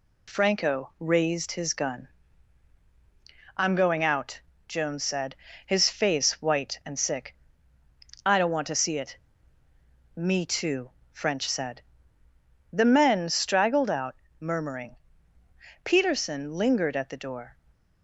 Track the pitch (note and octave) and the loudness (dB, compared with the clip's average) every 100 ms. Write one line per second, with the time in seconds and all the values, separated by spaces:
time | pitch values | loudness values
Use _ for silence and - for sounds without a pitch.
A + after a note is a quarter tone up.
0 | _ _ - - G3+ G#3 D#3 C3+ C3+ _ | _ _ -10 0 2 2 0 -2 -6 _
1 | E3 E3+ E3 E3+ - - E3 - C#3 B2 | 2 2 2 -2 -6 -6 -6 -2 -4 -4
2 | C3 _ _ _ _ _ _ _ _ _ | -14 _ _ _ _ _ _ _ _ _
3 | _ _ - - - - F#3+ F#3 F#3 D#3+ | _ _ -20 -20 -14 -2 0 4 4 4
4 | D#3+ C#3+ - - _ _ - E3 D3+ D3 | 2 0 -4 -16 _ _ -8 -4 -4 -2
5 | - C#3+ C3+ - - - - F#3+ - - | -4 -4 -6 -10 -20 -20 -2 0 0 2
6 | G#3 D3+ B2 - D#3 D3 B2+ - - C#3 | 2 2 0 -2 0 0 -2 -12 -10 -6
7 | - C#3 - _ _ _ _ _ _ _ | -4 -4 -8 _ _ _ _ _ _ _
8 | - - F#3+ G3 F3 D#3+ D3 D3+ - D3+ | -20 -4 2 4 4 0 -2 -4 -2 -4
9 | C3 - _ _ _ _ _ _ _ _ | -6 -14 _ _ _ _ _ _ _ _
10 | _ - F3 F#3 E3 - E3+ C3+ B2 _ | _ -4 0 0 -2 -4 -2 -4 -6 _
11 | _ - D#3+ C3+ - - C3 A#2+ _ _ | _ -4 -2 -2 -4 -4 -6 -10 _ _
12 | _ _ _ _ _ _ _ E3+ A#3 C4+ | _ _ _ _ _ _ _ 2 6 6
13 | D4 G3+ E3+ - - F#3+ G#3+ C#4+ A#3+ D3 | 6 4 0 -4 0 2 4 2 0 -2
14 | C3 - _ _ D#3+ E3 D3+ C3 A#2+ A#2+ | -4 -10 _ _ -4 -4 -4 -8 -10 -16
15 | _ _ _ - _ _ - - - F4+ | _ _ _ -20 _ _ -20 -14 2 2
16 | F#4 C#4 - C#3+ D3 E3 A3+ A#3+ D#3+ C#3 | 4 -2 -4 -6 -6 0 2 4 2 -2
17 | C3 C#3 C3+ B2 A#2+ _ _ _ _ _ | -4 -8 -8 -10 -12 _ _ _ _ _